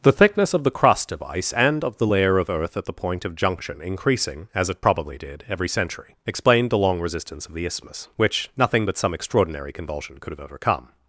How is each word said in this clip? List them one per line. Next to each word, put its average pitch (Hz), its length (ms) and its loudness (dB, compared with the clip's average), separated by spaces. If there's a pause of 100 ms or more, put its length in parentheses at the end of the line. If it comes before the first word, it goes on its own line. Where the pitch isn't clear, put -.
The 147 80 10
thickness 202 440 4
of 156 80 0
the 135 80 2
crust - 400 4
of 78 100 -8
ice 76 320 -4
and 143 300 2
of 123 160 -6
the 113 80 2
layer 95 320 4
of 87 100 0
earth 82 300 -4
at 95 80 -6
the - 80 -6
point 90 320 -4
of 85 100 -6
junction 92 460 -2
increasing, 92 720 -4
as 92 160 0
it 87 100 -6
probably 76 380 0
did, 71 280 -14
every 90 220 -4
century, - 480 -4 (100)
explained 120 440 2
the 117 80 2
long 92 240 2
resistance 82 440 -6
of - 60 -20
the 82 140 -6
isthmus, - 500 -10
which - 400 0
nothing 117 300 2
but 95 100 -2
some 95 160 -2
extraordinary 76 600 -2
convulsion 73 440 -10
could - 140 -12
have 71 140 -12
overcome. 67 440 -2 (180)